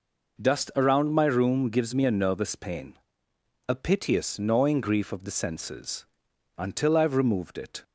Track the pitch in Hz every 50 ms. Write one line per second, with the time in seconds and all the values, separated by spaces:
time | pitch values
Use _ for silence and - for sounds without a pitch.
0 | _ _ _ _ _ _ _ - 104 123 139 - - - - 143 131 135 135 143
1 | 147 151 151 160 151 151 127 123 123 123 131 135 135 117 107 123 117 113 123 135
2 | 135 127 110 98 98 95 95 90 104 - - - - 95 87 76 67 69 - _
3 | _ _ _ _ _ _ _ _ _ _ _ _ _ - 127 131 - - 190 202
4 | - - 113 87 - - - - 104 107 113 120 139 147 151 139 113 107 107 104
5 | 98 - - 92 95 101 - - - 87 82 80 - - - 60 - - - -
6 | - _ _ _ _ _ _ _ _ _ _ - 90 98 - - 147 151 160 160
7 | 156 151 135 135 135 120 107 92 87 - - 71 64 - - - - _